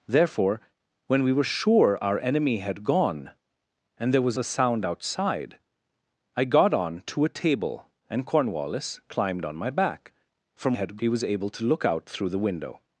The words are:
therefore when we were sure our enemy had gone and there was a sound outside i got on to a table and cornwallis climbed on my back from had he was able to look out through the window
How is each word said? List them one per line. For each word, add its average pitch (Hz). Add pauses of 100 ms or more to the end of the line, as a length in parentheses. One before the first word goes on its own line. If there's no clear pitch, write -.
therefore 113 (460)
when 135
we 131
were 139
sure 156
our 101
enemy 131
had 98
gone 107 (680)
and 123
there 135
was 123
a 123
sound 120
outside 87 (800)
i 135
got 151
on 87
to 147
a 156
table 92 (220)
and 127
cornwallis 101
climbed 95
on 78
my 101
back 151 (400)
from 127
had 101
he 117
was 117
able 101
to -
look 135
out 85
through -
the 95
window 87 (180)